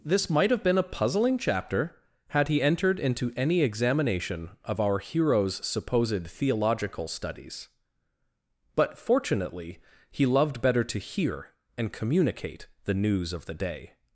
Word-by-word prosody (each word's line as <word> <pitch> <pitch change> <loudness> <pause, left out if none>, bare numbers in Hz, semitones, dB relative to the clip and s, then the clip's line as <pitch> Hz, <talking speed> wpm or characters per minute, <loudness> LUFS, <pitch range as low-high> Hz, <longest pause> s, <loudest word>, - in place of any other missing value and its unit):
This 195 +5 +1
might 160 +7 +4
have 245 -4 +2
been 185 0 +4
a 185 - +4
puzzling 220 +7 +1
chapter 255 - -2 0.3
had 145 -1 +2
he 150 -1 +2
entered 185 +6 +3
into 125 -2 -1
any 160 +8 +2
examination 110 - 0
of - - -4
our 100 -2 +2
hero's 105 - +1
supposed 110 -7 -1
theological 110 - -1
studies; - - -8 1.1
but - - +2
fortunately 85 0 -1 0.3
he 140 - +1
loved 135 0 +2
better 125 -2 +4
to 115 -1 -5
hear 100 - -4 0.2
and 115 -2 -3
communicate 135 - -1 0.2
the 100 - 0
news 95 -3 0
of 85 -4 -8
the - - -8
day. - - -7
125 Hz, 140 wpm, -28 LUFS, 100-155 Hz, 1.1 s, might